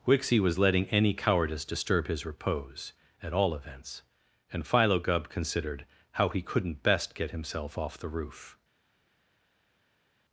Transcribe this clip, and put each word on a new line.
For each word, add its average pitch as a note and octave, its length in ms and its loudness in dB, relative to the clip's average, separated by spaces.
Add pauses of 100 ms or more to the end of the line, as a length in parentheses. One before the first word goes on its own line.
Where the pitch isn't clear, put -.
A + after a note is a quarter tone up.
Wixy B2+ 320 4
was F2+ 180 4
letting F#2+ 300 4
any G#2+ 260 4
cowardice E2 520 0
disturb E2+ 420 0
his D#2+ 180 -4
repose, - 680 -6 (280)
at D#2+ 120 -6
all F#2 200 2
events, C#2 500 -12 (500)
and E2 140 -4
Philo G#2+ 320 4
Gubb E2+ 300 0
considered D2+ 560 -4 (280)
how G2 160 0
he F#2+ 120 -2
couldn't F2 420 -4
best G2 320 0
get D#2+ 160 -6
himself D#2 480 -6
off D#2 180 -6
the E2 120 -8
roof. D2+ 500 -10 (1700)